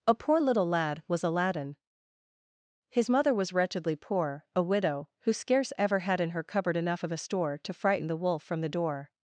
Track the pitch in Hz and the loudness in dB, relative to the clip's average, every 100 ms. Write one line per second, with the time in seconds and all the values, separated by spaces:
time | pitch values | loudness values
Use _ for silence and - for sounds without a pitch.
0 | - 226 - 320 277 220 175 170 156 151 | 2 0 2 2 4 2 2 0 -2 -4
1 | - 170 170 175 185 170 139 147 _ _ | -4 -2 0 0 0 -2 -6 -12 _ _
2 | _ _ _ _ _ _ _ _ _ 247 | _ _ _ _ _ _ _ _ _ 0
3 | 226 254 294 226 185 180 180 185 165 156 | 2 2 4 2 0 0 0 -2 -2 -4
4 | - 196 151 143 _ - 175 202 185 143 | -2 -2 -2 -6 _ -2 2 2 0 -2
5 | 147 _ - 220 - 262 262 - 202 196 | -8 _ -2 -2 2 0 0 -2 0 0
6 | 180 180 170 170 156 208 180 170 175 175 | 0 0 0 -2 -2 -2 0 0 0 -2
7 | 165 160 - 190 156 147 - 175 202 196 | -4 -6 -4 -2 -2 -4 -8 -2 0 0
8 | 160 160 180 156 - 160 160 175 165 143 | -2 -2 0 -2 -4 -4 -2 -2 -2 -4
9 | 139 _ | -10 _